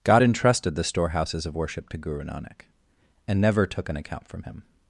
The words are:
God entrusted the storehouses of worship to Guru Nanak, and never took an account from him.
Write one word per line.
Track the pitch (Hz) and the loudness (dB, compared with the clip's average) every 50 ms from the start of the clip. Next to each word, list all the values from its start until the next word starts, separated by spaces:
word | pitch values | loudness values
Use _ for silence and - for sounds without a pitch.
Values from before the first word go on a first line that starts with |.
| _ | _
God | - 107 120 | 6 6 8
entrusted | 127 123 117 - - - 123 - - 90 76 | 8 6 4 4 4 2 2 4 -2 -2 -2
the | 82 82 | -2 -4
storehouses | - - 90 85 82 80 82 80 - - 82 80 | -2 -2 -2 -2 0 0 -2 -2 -2 -4 -6 -6
of | 82 73 | -6 -4
worship | 82 80 78 - 82 - _ | -4 -4 -4 -6 -10 -10 _
to | - | -12
Guru | 82 76 82 76 71 73 | -10 -8 -8 -8 -6 -8
Nanak, | 71 69 71 - - - - - _ _ _ _ _ _ _ _ _ _ _ _ | -8 -10 -10 -12 -14 -18 -20 -20 _ _ _ _ _ _ _ _ _ _ _ _
and | - 101 95 | -2 2 4
never | 104 110 104 107 98 | 4 4 4 4 0
took | - - - 92 - | 0 -2 -10 -8 -6
an | 80 | -8
account | 73 76 - - - _ | -8 -8 -10 -12 -12 _
from | _ - 87 | _ -14 -12
him. | - - - - - _ _ _ _ | -12 -12 -14 -14 -18 _ _ _ _